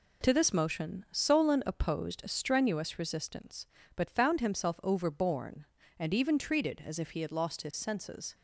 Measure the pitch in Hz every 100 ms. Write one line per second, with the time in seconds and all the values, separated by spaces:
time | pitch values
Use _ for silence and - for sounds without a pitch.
0 | _ _ - 254 330 175 160 - 160 185
1 | - - - 302 311 285 - - - 151
2 | 170 - - - - 262 262 156 160 -
3 | 165 160 - - - - - - - -
4 | 175 - 262 339 226 190 175 170 190 196
5 | 170 147 185 139 113 - - _ - -
6 | 160 208 262 294 - 311 160 120 - 160
7 | 160 165 156 160 165 - 147 - - 208
8 | - - - -